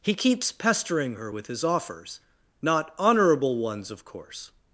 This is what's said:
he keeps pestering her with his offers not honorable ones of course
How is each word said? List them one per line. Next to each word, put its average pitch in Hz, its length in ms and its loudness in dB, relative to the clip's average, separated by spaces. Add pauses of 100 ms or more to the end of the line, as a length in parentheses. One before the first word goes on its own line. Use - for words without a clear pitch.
he 208 140 2
keeps 254 360 2
pestering 156 640 0
her 107 160 -10
with 104 180 -10
his 120 140 -6
offers 151 580 -4 (420)
not 156 360 0
honorable 170 600 4
ones 107 340 -4
of 101 140 -14
course - 460 -16 (220)